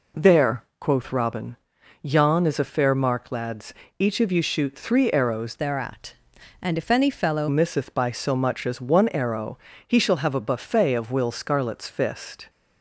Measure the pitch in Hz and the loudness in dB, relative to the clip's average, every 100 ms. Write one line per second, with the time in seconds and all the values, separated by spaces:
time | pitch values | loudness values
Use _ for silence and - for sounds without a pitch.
0 | _ - 185 170 127 120 _ _ - 135 | _ 4 6 8 4 0 _ _ 0 0
1 | - 131 117 113 113 120 _ _ - _ | 0 -2 -2 -4 -10 -14 _ _ -20 _
2 | 143 151 147 165 170 143 139 - 139 135 | 0 4 4 4 2 0 -4 0 2 2
3 | 131 123 - 120 117 110 - - - _ | 0 -2 -6 -8 -6 -10 -14 -20 -20 _
4 | 196 - 214 180 - - 139 - - 262 | -2 0 0 0 0 -2 -2 -4 -2 2
5 | 262 151 123 110 117 - 143 139 120 - | 2 2 0 -2 -6 -6 -4 -4 -6 -12
6 | - - _ - - - 185 160 - 247 | -20 -20 _ -20 -20 -8 -4 -4 0 2
7 | 277 - 165 156 151 143 170 151 - - | 2 0 -2 0 0 2 2 -2 -4 -4
8 | 123 120 - 131 131 120 127 123 127 170 | -4 -4 -2 0 0 -2 -6 -6 2 2
9 | 220 151 123 110 110 117 - - _ 240 | 2 0 -4 -4 -6 -12 -20 -20 _ 0
10 | - 165 147 131 110 123 - - 160 120 | 2 0 0 -2 -2 -4 0 0 2 0
11 | 113 131 120 - - 143 123 - - - | -2 -2 -2 -4 -4 -2 -2 -6 -12 -4
12 | 123 - - - - _ _ _ | -4 -4 -16 -18 -20 _ _ _